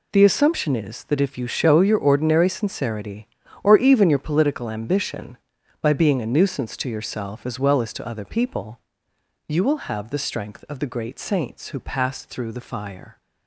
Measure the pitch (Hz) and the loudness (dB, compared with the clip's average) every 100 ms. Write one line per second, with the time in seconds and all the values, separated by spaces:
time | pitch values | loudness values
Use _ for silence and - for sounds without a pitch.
0 | _ 196 202 - 294 330 156 123 104 113 | _ 6 6 6 0 0 -2 -2 -4 -12
1 | - 143 139 - 120 - 165 151 196 214 | -4 -2 -2 -2 -6 0 4 6 4 2
2 | 143 143 156 156 180 - 202 - 127 107 | 2 2 2 2 2 0 -6 -2 -4 -4
3 | 104 101 - _ _ - 196 214 262 254 | -8 -12 -14 _ _ -2 6 6 8 6
4 | 185 143 - 147 147 - 117 110 113 196 | 6 4 2 2 2 0 -6 -6 -2 -2
5 | - - - 123 _ _ _ _ 147 143 | -2 -10 -12 -18 _ _ _ _ 0 4
6 | 160 135 110 135 196 - 113 - 131 110 | 2 2 2 2 2 0 -8 -6 -6 -6
7 | - 113 101 107 127 120 139 143 113 - | -6 -8 -8 -8 -8 -2 0 2 -2 -6
8 | - 107 101 226 247 - 107 117 _ _ | -8 -8 -6 -4 -2 -4 -8 -16 _ _
9 | _ _ _ _ - 156 220 302 - 107 | _ _ _ _ -4 0 0 -2 -4 -6
10 | 110 143 - 117 104 - - 131 135 123 | -4 -6 -6 -6 -8 -12 -12 -6 -4 -4
11 | 117 - - 196 139 - - 139 - 139 | -8 -10 -4 -2 -2 -8 -10 -8 -6 -2
12 | 131 - - - 117 113 - 117 104 92 | -2 -4 -12 -8 -6 -8 -8 -8 -8 -10
13 | 101 _ _ _ | -16 _ _ _